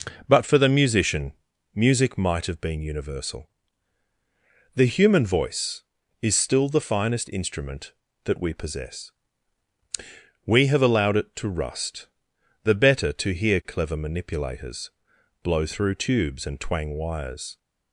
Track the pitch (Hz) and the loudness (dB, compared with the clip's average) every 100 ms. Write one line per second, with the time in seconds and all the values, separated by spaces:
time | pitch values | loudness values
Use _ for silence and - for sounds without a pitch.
0 | - - - 135 - 147 135 139 139 107 | -16 -16 4 4 6 4 6 4 4 2
1 | 90 78 69 - _ _ _ 101 120 127 | 2 -2 -6 -12 _ _ _ 0 2 4
2 | 131 - 92 85 87 82 82 78 76 76 | 0 0 -2 0 -4 -6 -6 -6 -6 -8
3 | 71 67 - 60 - _ _ _ _ _ | -8 -10 -10 -12 -16 _ _ _ _ _
4 | _ _ _ _ _ _ _ - 127 - | _ _ _ _ _ _ _ 2 2 6
5 | 202 190 107 87 64 - - - _ _ | 6 6 4 0 0 -6 -8 -10 _ _
6 | _ _ 110 - - 135 143 151 - 101 | _ _ 0 0 2 2 2 0 0 -2
7 | 110 117 - 98 87 - 69 69 - _ | 0 -2 -4 -6 -6 -6 -8 -10 -14 _
8 | _ _ - - 87 80 78 69 64 - | _ _ -4 -2 -2 -4 -8 -8 -10 -14
9 | - _ _ _ _ _ _ _ _ - | -18 _ _ _ _ _ _ _ _ -12
10 | - - _ _ - 113 135 143 127 113 | -12 -20 _ _ 2 4 4 4 4 4
11 | 104 104 - - 107 85 62 - - - | 4 2 -2 -8 -6 -4 -6 -8 -12 -14
12 | - _ _ _ _ _ 110 101 135 135 | -20 _ _ _ _ _ 0 4 4 4
13 | 80 - 101 85 110 92 - - 78 78 | -2 -2 -4 -2 0 0 -2 -4 -4 -4
14 | 76 85 - 78 69 64 65 60 - _ | -4 -6 -6 -6 -6 -8 -12 -12 -16 _
15 | _ _ _ _ 87 80 80 - 101 98 | _ _ _ _ -2 -2 -2 -2 -2 0
16 | - 123 76 67 - 69 - 82 76 73 | 0 0 0 -4 -10 -8 -4 -4 -4 -6
17 | 82 80 65 64 - - _ _ _ | -6 -6 -8 -10 -14 -16 _ _ _